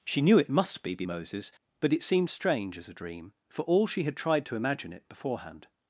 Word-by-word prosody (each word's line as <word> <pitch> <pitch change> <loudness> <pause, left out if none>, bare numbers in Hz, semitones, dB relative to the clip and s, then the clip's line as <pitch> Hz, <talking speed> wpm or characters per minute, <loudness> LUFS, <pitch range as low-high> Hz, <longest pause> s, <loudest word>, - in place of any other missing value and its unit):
She 140 - 0
knew 205 +9 +9
it - - +1
must 190 0 +1
be 90 - -5
be 90 - -6
Moses, 90 +3 -7 0.3
but 150 0 +2
it 160 - +2
seemed 180 -2 +2
strange 95 - -1
as 85 0 -14
a - - -16
dream, 85 +2 -12 0.2
for 155 - -5
all 180 +7 +4
she 190 -3 -2
had 150 -2 -3
tried 155 -3 +1
to 125 - -6
imagine 130 -6 -3
it 90 - -18
beforehand. - - -8
140 Hz, 235 wpm, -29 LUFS, -, 0.3 s, knew